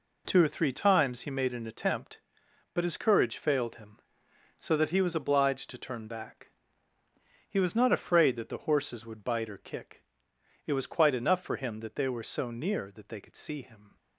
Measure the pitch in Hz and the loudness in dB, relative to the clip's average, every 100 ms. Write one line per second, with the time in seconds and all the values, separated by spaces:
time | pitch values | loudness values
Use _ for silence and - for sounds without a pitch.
0 | _ _ - 185 156 - 151 - 202 185 | _ _ 2 4 4 2 -2 2 4 4
1 | 135 120 - 135 131 120 113 - 190 123 | 2 -2 -6 -2 -2 -2 -8 -4 -2 -2
2 | - - _ _ _ _ _ - 170 - | -6 -20 _ _ _ _ _ -4 -2 0
3 | - 190 120 - - 135 120 - 107 107 | 4 4 4 0 0 0 0 -6 -18 -20
4 | _ _ _ _ _ _ - 151 151 185 | _ _ _ _ _ _ -2 0 2 2
5 | 185 170 135 143 139 135 - 123 - 120 | 0 0 2 4 4 0 -8 -12 -8 -8
6 | 110 113 113 - - _ _ _ _ _ | -8 -8 -10 -16 -20 _ _ _ _ _
7 | _ _ _ _ _ 196 180 226 247 180 | _ _ _ _ _ 0 2 2 2 2
8 | - 170 151 117 110 120 - 147 - 117 | 4 4 6 2 -6 -6 0 0 0 -8
9 | 113 110 113 117 110 98 - 131 - - | -10 -8 -2 -2 -2 -8 -8 -10 -10 -20
10 | _ _ _ _ _ _ - 135 - - | _ _ _ _ _ _ -4 -2 -2 4
11 | 151 127 131 180 - 120 127 107 110 - | 4 4 0 0 0 -4 -4 -6 -8 -4
12 | 135 120 113 - 123 117 165 185 98 101 | -2 -2 -4 -4 -4 -4 -2 -2 -4 -12
13 | - 107 - - - 147 - 107 104 _ | -12 -12 -10 -10 -8 -8 -10 -20 -20 _
14 | _ | _